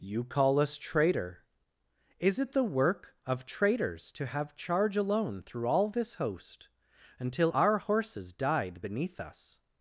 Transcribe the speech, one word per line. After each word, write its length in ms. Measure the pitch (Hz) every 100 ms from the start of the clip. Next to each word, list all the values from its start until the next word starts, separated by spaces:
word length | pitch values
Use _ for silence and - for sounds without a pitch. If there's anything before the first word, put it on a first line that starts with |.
You 200 | 95 107
call 360 | 123 143 135 139
us 200 | 147 -
traitor. 640 | - 156 160 131 90 90 _ _ _ _ _ _ _ _
Is 220 | 180 196
it 140 | 269
the 100 | 277
work 520 | 233 131 143 196 - _ -
of 180 | 127
traitors 680 | - - 202 240 123 82 -
to 120 | -
have 300 | 135 143 151
charge 420 | - - 175 214 196
alone 460 | 196 214 185 98
through 240 | - 120 117
all 220 | 156 208
this 260 | 240 226
host 540 | - 127 95 - - - _ _ _ - -
until 340 | 127 127 170
our 260 | 135 180 214
horses 520 | - 214 214 104 90
died 500 | - 135 156 95 87
beneath 400 | 98 107 180 -
us?" 380 | 78 - - - _ _